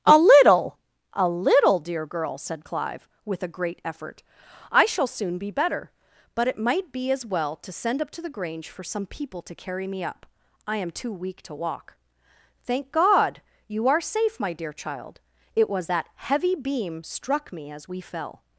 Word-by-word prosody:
"A 305 - +12
little, 450 +10 +9 0.3
a 185 -3 +2
little, 180 +4 +5
dear 165 -1 -5
girl!" 165 +1 -5
said 160 -1 -7
Clive, - - -6 0.2
with 195 -4 -5
a 175 -1 -7
great 175 -1 -4
effort. 165 -1 -9 0.5
"I - - +8
shall 350 - 0
soon 200 -8 -4
be 200 +2 -6
better; 300 - -1 0.4
but 235 +1 +1
it 255 - 0
might 255 - -1
be 255 0 -3
as 265 -2 -1
well 160 -7 -2
to 180 +5 -13
send 240 - -2
up 305 - -3
to 335 - -10
the 340 - -6
Grange 165 - -7
for 185 - -13
some 200 +3 -5
people 195 - -9
to 170 - -14
carry 190 +1 -6
me 190 -2 -5
up. - - -8 0.4
I 215 +1 -2
am 180 -4 -4
too 240 +8 -6
weak 185 -1 -8
to 155 - -12
walk. 165 +2 -7 0.6
Thank 265 +2 -4
God! 380 +5 +5 0.3
you 220 +4 0
are 295 +4 +5
safe, 435 +5 -1
my 195 -6 -2
dear 165 -2 -7
child. - - -10 0.3
It 225 -1 +3
was 185 -4 -3
that 175 -3 -2
heavy 355 +7 +1
beam 235 - -4
struck 290 - -3
me 150 -5 -11
as 150 +3 -13
we 180 0 -7
fell." 185 - -10
195 Hz, 195 wpm, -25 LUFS, 175-265 Hz, 0.6 s, A